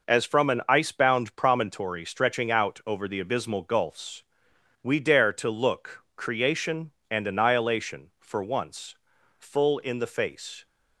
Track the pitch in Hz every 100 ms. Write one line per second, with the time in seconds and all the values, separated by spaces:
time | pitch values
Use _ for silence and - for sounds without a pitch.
0 | - 120 - 147 147 120 - 139 156 -
1 | 131 127 113 - 135 123 107 - 95 87
2 | 82 - 127 123 117 113 101 - - 101
3 | 98 98 90 123 113 101 - 117 80 -
4 | - - _ _ _ _ _ _ 120 147
5 | 131 143 110 - 120 110 123 92 - -
6 | _ - - 113 127 160 - 160 160 _
7 | _ 107 101 98 117 123 117 113 - 73
8 | 73 _ _ 110 98 123 80 - - -
9 | _ _ _ _ - 143 147 143 131 123
10 | 117 - 98 69 - - _ _ _ _